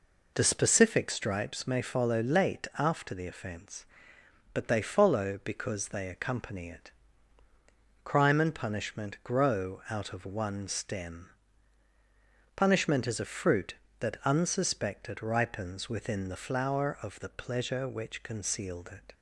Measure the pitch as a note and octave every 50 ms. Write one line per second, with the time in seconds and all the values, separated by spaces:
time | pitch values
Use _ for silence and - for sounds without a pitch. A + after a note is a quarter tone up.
0 | _ _ _ _ _ _ _ - D#3 - - - - - - - A3+ A3 - B2
1 | A2 - - - - A2 G2 G2+ A2 B2+ - - - - B2+ B2+ A2+ - - C3
2 | B2 A#2 A#2 A2+ A2+ B2 D3+ F#3+ F#3 A#2+ F#2+ - - - - - C#3 D#3+ D#3+ -
3 | - - G2+ F#2 F2+ F2 - - - G2 F2 E2+ G2 - - - - _ - -
4 | - - - - - - _ _ _ - - C3 - - B2 A2 G2+ - - -
5 | G#3 G3 C#3+ G#2+ G2 G2 G2 G2 _ - G#2 - - B2 G#2+ G2+ - - - G#2
6 | F#2+ F#2 F2+ _ - - B2+ A2+ - - G#2 F#2 F2 E2+ E2+ - _ - _ _
7 | _ _ _ _ _ _ _ _ - _ _ _ _ _ _ _ _ _ _ _
8 | _ - - D3 C#3+ C#3+ D3 D3+ D#3+ D#3+ D3+ - - A2 G#2 G2+ - - - -
9 | G#2+ G#2 - - _ - B2 C3 C#3+ C#3 A2+ F#2+ F#2 F#2 F#2+ - - - A2+ G#2+
10 | G2 - - F#2 - G2 F#2+ A2 A2 G#2 G2+ G2+ G2 F#2 - - - - A2+ F#2+
11 | F2 E2+ E2 E2+ F2+ - - _ _ _ _ _ _ _ _ _ _ _ _ _
12 | _ _ _ _ _ _ _ _ _ _ _ - G3 G3 F#3+ F3+ - - D3+ C3
13 | - B2 A2 - G#2 - - - - F3+ C3+ G2 E2+ - - _ _ _ _ _
14 | - A2 - - - C#3 C#3+ D#3 F3 - - G3 F3+ - - - A2+ G#2 F#2+ -
15 | - - G2+ - A2 A2 A2+ A#2 A#2 - - A2 F#2+ F2 F#2 F#2 - - A#2 G2+
16 | - - G#2+ G2 F#2+ F#2 F#2 - - - C3 B2+ C3 C3+ C#3 C#3 C#3+ C#3+ - -
17 | - G2+ - - - - - - - - B2 B2 A#2+ - C3 B2+ C3+ B2+ A2+ A2
18 | A2+ - - - _ - A2+ G#2+ F#2+ - - - G2+ F#2 F2 F2 F2+ - G2+ G2
19 | - - - _